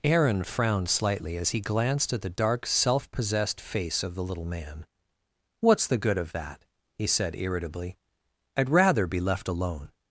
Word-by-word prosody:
Aaron 145 Hz, -, +4 dB
frowned 100 Hz, -1 st, -1 dB
slightly 100 Hz, -5 st, 0 dB
as 85 Hz, -1 st, +1 dB
he 115 Hz, -, -1 dB
glanced 115 Hz, +7 st, 0 dB
at 120 Hz, -5 st, -3 dB
the 95 Hz, -, -4 dB
dark, 110 Hz, +6 st, -1 dB
self 130 Hz, +2 st, +2 dB
possessed 105 Hz, -3 st, -1 dB
face 85 Hz, -2 st, -2 dB
of 90 Hz, -1 st, -6 dB
the 95 Hz, -, -4 dB
little 90 Hz, -2 st, -6 dB
man. 80 Hz, -2 st, -9 dB, 0.7 s
"What's 225 Hz, -2 st, +6 dB
the 125 Hz, -, 0 dB
good 105 Hz, -3 st, +1 dB
of 85 Hz, -3 st, -4 dB
that?" 75 Hz, -4 st, -9 dB, 0.3 s
he -, -, -4 dB
said -, -, +2 dB
irritably. 90 Hz, 0 st, -5 dB, 0.6 s
"I'd 135 Hz, -1 st, +2 dB
rather 175 Hz, -, +6 dB
be 90 Hz, +1 st, -3 dB
left 95 Hz, +2 st, -2 dB
alone." 85 Hz, -4 st, -4 dB
95 Hz, 170 wpm, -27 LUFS, 85-115 Hz, 0.7 s, What's